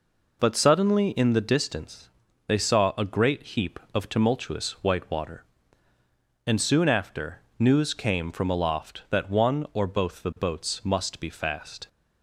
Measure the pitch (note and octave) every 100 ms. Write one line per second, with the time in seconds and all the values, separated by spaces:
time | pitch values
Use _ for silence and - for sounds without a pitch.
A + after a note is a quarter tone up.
0 | _ _ _ _ A#2 A2+ C#3+ D#3+ G3+ G#3
1 | G3+ B2+ B2 A2+ G#2+ C3+ - D#2+ D2+ -
2 | - _ _ _ - G#2+ - A2+ F#2+ -
3 | G2+ G2+ A#2+ C#3+ - - F2 - - G#2
4 | - A2+ A2 C3 - D2+ - - F#2+ F2+
5 | - D#2+ D#2 E2 _ _ _ _ _ _
6 | _ _ _ _ - A2 - D3 E3+ A2
7 | F2+ - D#2 E2+ _ _ A#2 C#3+ D3 -
8 | A#2 F2+ E2+ - F2+ F2+ E2 D#2 - -
9 | - G2+ F#2 G2+ A#2 C#3+ D3+ G#2+ G2 G2+
10 | F2+ - F2+ - F#2 D#2 - - F#2+ F#2+
11 | - - E2 - D#2+ D2+ - - - _
12 | _ _